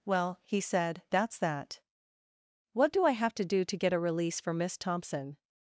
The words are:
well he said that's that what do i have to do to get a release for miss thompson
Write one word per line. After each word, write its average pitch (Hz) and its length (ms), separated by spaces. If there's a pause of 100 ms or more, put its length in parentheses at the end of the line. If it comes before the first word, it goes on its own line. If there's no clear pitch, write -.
well 180 380
he 202 200
said 170 480
that's 202 300
that 151 420 (880)
what 277 220
do 370 100
i 302 80
have 226 220
to 196 120
do 185 200
to 185 120
get 185 160
a 175 60
release 170 400
for 165 140
miss 170 240
thompson 151 580 (280)